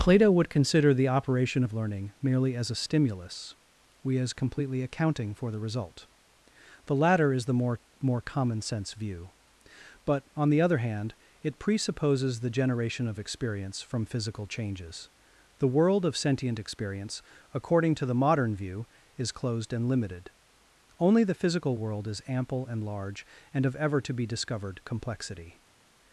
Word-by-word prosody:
Plato 200 Hz, +3 st, +9 dB
would 175 Hz, -2 st, +5 dB
consider 145 Hz, 0 st, +6 dB
the 130 Hz, +1 st, +4 dB
operation 130 Hz, -1 st, +2 dB
of 125 Hz, -4 st, 0 dB
learning 105 Hz, -2 st, -5 dB
merely 130 Hz, -1 st, +2 dB
as 120 Hz, -1 st, -3 dB
a -, -, -3 dB
stimulus; 110 Hz, -, -1 dB, 0.4 s
we 130 Hz, -1 st, 0 dB
as 125 Hz, -3 st, -1 dB
completely 130 Hz, 0 st, -3 dB
accounting 130 Hz, -5 st, -1 dB
for 120 Hz, +2 st, -6 dB
the 110 Hz, -, -6 dB
result. 110 Hz, -4 st, -7 dB, 0.8 s
The 145 Hz, -, 0 dB
latter 155 Hz, -1 st, +6 dB
is 125 Hz, -2 st, -1 dB
the 130 Hz, -, +1 dB
more 125 Hz, -2 st, +1 dB, 0.2 s
more 125 Hz, -3 st, +1 dB
common 120 Hz, -3 st, -2 dB
sense 105 Hz, -2 st, -5 dB
view. 95 Hz, -5 st, -9 dB, 0.7 s
But, 140 Hz, -2 st, +1 dB
on 150 Hz, 0 st, +4 dB
the 150 Hz, +2 st, +6 dB
other 170 Hz, -1 st, +5 dB
hand, 110 Hz, -2 st, -4 dB, 0.3 s
it 155 Hz, -, -4 dB
presupposes 140 Hz, -, +1 dB
the 125 Hz, 0 st, -4 dB
generation 120 Hz, -2 st, 0 dB
of 110 Hz, -1 st, -7 dB
experience 100 Hz, -3 st, -5 dB
from 115 Hz, -4 st, -4 dB
physical 110 Hz, -3 st, -5 dB
changes. 95 Hz, -5 st, -8 dB, 0.5 s
The 135 Hz, -1 st, +2 dB
world 180 Hz, +5 st, +5 dB
of 160 Hz, -, +1 dB
sentient 125 Hz, -5 st, 0 dB
experience, 100 Hz, 0 st, -7 dB, 0.3 s
according 165 Hz, -2 st, +3 dB
to 145 Hz, -, -3 dB
the 125 Hz, -2 st, -1 dB
modern 130 Hz, -4 st, +4 dB
view, 100 Hz, +3 st, -8 dB, 0.3 s
is 125 Hz, -4 st, -3 dB
closed 115 Hz, -2 st, -4 dB
and 120 Hz, 0 st, -1 dB
limited; 100 Hz, -9 st, -2 dB, 0.7 s
only 220 Hz, +6 st, +7 dB
the 185 Hz, -4 st, -2 dB
physical 170 Hz, -8 st, +1 dB
world 110 Hz, -1 st, -5 dB
is 105 Hz, -3 st, -6 dB
ample 130 Hz, 0 st, -3 dB
and 115 Hz, -3 st, -5 dB
large 100 Hz, -1 st, -8 dB, 0.3 s
and 135 Hz, -1 st, +1 dB
of 135 Hz, -1 st, +1 dB
ever 150 Hz, -1 st, +1 dB
to 140 Hz, -, -5 dB
be 125 Hz, -1 st, -2 dB
discovered 110 Hz, -4 st, -5 dB
complexity. 105 Hz, -7 st, -8 dB
125 Hz, 160 wpm, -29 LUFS, 110-140 Hz, 0.8 s, Plato